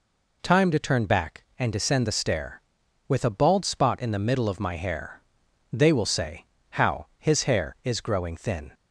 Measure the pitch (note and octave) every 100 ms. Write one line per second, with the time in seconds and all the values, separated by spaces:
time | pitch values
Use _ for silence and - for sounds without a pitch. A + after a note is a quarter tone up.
0 | _ _ _ _ - F3+ F#3+ A#2+ - C3
1 | G2+ G2 D#2+ - _ _ B2 G#2 - C#3
2 | A2 - - E2 C2+ - _ _ _ _
3 | _ C3 B2 G2+ D3+ G3 - - C3 G2+
4 | A#2+ G2+ G#2 C3 G#2+ F#2 F#2+ E2 F#2 D#2
5 | - - _ _ _ _ _ A2+ D3+ C#3
6 | F#2+ - D#2+ E2 _ _ _ - A2+ C2+
7 | - _ - D3+ - A2 C#2+ - B2+ A#2
8 | - G2 F2 E2+ - F2 - _ _